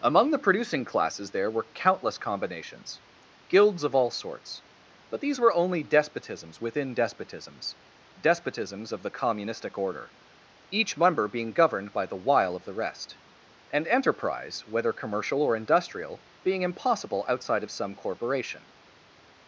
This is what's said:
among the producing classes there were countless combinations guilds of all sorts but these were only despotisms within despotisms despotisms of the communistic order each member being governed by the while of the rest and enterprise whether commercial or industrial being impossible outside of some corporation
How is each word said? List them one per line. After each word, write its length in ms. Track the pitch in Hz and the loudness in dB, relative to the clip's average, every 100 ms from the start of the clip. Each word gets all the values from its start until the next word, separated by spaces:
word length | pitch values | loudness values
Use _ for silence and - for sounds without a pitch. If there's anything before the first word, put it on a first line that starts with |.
among 280 | 120 160 269 | 6 6 4
the 80 | 302 | 2
producing 440 | 202 185 233 147 | 2 2 0 -4
classes 500 | 117 101 82 - 101 | -2 0 0 -2 -6
there 200 | 98 101 | -2 0
were 180 | 110 - | -2 -6
countless 440 | - 185 185 117 - | 2 2 4 -2 -4
combinations 840 | 120 101 98 85 - 60 - - - - - - - | -4 -2 -4 -6 -12 -14 -16 -16 -20 -20 -20 -20 4
guilds 340 | 185 208 175 | 6 6 4
of 100 | 147 | 2
all 160 | 135 123 | 4 2
sorts 540 | - 92 62 - - - - - - - | -2 -10 -10 -12 -16 -18 -20 -20 -20 -8
but 100 | - | -4
these 180 | 285 262 | -2 4
were 140 | 233 | 4
only 320 | 170 180 175 | 6 2 0
despotisms 760 | 139 147 147 - - 98 82 - | 4 4 4 -8 -10 -12 -12 -6
within 360 | 117 143 135 | -4 -2 -2
despotisms 840 | 123 113 - 98 85 - 71 - - - - - - | 0 0 -2 -12 -12 -14 -12 -12 -12 -20 -20 -20 0
despotisms 760 | 147 170 - 120 101 98 113 | 2 2 -2 -6 -6 -8 -8
of 80 | 104 | -6
the 80 | 98 | -6
communistic 680 | - 127 107 101 113 98 - | -2 -2 0 -4 -8 -8 -4
order 360 | 98 73 55 - - - - - - | -4 -4 -12 -20 -20 -20 -20 -20 -6
each 260 | 101 226 143 | -4 -2 4
member 320 | 175 143 104 | 4 4 0
being 240 | 120 113 | -2 -2
governed 400 | 110 165 101 101 | 4 4 2 -4
by 140 | 107 92 | -4 -4
the 100 | 95 | -2
while 400 | 104 139 95 90 | 2 4 4 -2
of 80 | |
the 80 | 104 | -6
rest 460 | 98 101 - - - - - - - - | -6 -6 -6 -18 -18 -20 -20 -20 -20 -6
and 160 | 147 160 | -4 0
enterprise 760 | 247 185 - 104 62 69 - - | 2 2 0 -2 -4 -8 -12 -4
whether 280 | 110 113 | -2 0
commercial 480 | - 113 104 - 139 | -2 -4 -4 -2 0
or 120 | 143 | 2
industrial 680 | 113 110 165 175 95 76 87 - - | 0 2 2 2 -10 -10 -12 -16 -4
being 180 | 185 190 | -2 -2
impossible 640 | 180 180 254 214 - 98 - | -4 -2 -2 -2 -2 -4 -2
outside 340 | 127 - 110 | -2 0 -2
of 100 | 104 | -2
some 220 | - 101 | -6 -8
corporation 760 | 98 104 90 120 135 - 64 - - - - - - - - | -6 -8 -4 -4 -4 -4 -12 -18 -20 -20 -20 -20 -20 -20 -20